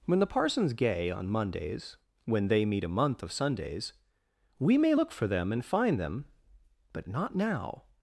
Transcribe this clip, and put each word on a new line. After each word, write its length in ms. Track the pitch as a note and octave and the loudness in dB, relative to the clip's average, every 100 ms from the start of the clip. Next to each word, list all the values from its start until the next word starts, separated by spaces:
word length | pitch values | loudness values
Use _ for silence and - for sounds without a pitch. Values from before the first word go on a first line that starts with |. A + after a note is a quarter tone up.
When 140 | - F#3 | 2 2
the 80 | G3 | 2
parson's 460 | C4 D4+ C#4 E3+ | 2 0 2 0
gay 380 | A2+ A#2+ F2 F2 | 2 0 2 -2
on 180 | G2 F#2+ | -2 -2
Mondays, 680 | A2 G#2 E2 D#2 G#2 - - _ _ | 0 0 -4 -6 -8 -10 -20 _ _
When 220 | - A2 G2 | -2 0 4
they 180 | G#2+ | 4
meet 180 | G#2+ G2+ | 4 0
a 60 | F#2 | 0
month 340 | F#2 C#3+ B2 | 0 0 -2
of 80 | E2+ | -8
Sundays, 640 | - C#3 B2+ C#2 D#2 - _ _ _ _ _ _ _ | -4 -2 -2 -6 -8 -10 _ _ _ _ _ _ _
We 180 | D3 C4+ | 2 4
may 180 | D#4+ | 4
look 200 | D4+ D#4+ | 4 0
for 140 | - G#2 | -2 0
them 260 | F#2+ F#2 | 0 0
and 120 | A#2 | -2
find 340 | - F#3+ B3 C3 | -2 0 2 0
them 280 | D#2 G#2 - _ _ - _ _ _ | -2 -6 -10 _ _ -20 _ _ _
But 140 | - - | -12 -6
Not 280 | A2+ G3 | -6 -4
Now! 500 | F#3 A3 D#3 B1+ - _ _ | -2 -2 -4 -6 -12 _ _